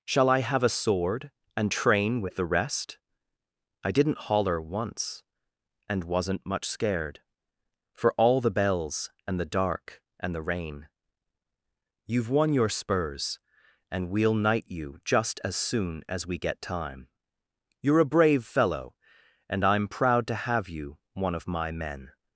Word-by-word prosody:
Shall 130 -2 +4
I 130 0 +5
have 130 0 0
a 120 - +6
sword, 105 - +3 0.2
and 105 -2 0
train 105 +6 +3
with 90 -2 -6
the 95 - -1
rest? - - -1 0.9
I - - 0
didn't 145 +2 +1
holler 100 -6 +1
once, 100 +7 -5 0.6
and 100 -3 -2
wasn't 90 +2 -2
much - - -3
scared, 85 -9 -2 0.7
for - - +2
all 120 +4 +5
the 115 -2 +2
bells, 90 -7 0 0.2
and 95 -2 -3
the 85 - -2
dark, 90 +1 -3 0.2
and 90 0 -4
the 80 - -5
rain." 80 -3 -6 1.2
"You've 115 +2 -1
won 150 +3 +3
your 115 -6 +3
spurs, 90 -8 -1 0.5
and 90 -1 -5
we'll 110 +3 +3
knight 110 +1 +2
you 75 -6 -10
just - - +2
as - - -2
soon 90 - +1
as 90 -2 -3
we 90 -1 -4
get - - -4
time. 75 -8 -7 0.7
You're 155 +4 +5
a 150 - -5
brave 155 -6 +6
fellow, 65 - 0 0.5
and 95 0 -3
I'm 105 +1 +4
proud 120 +2 +2
to 120 - -2
have 115 -2 -1
you 75 -4 -10 0.2
one 95 -2 -2
of 85 - -8
my 80 -2 -3
men. 75 -5 -8
95 Hz, 155 wpm, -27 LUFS, 85-115 Hz, 1.2 s, a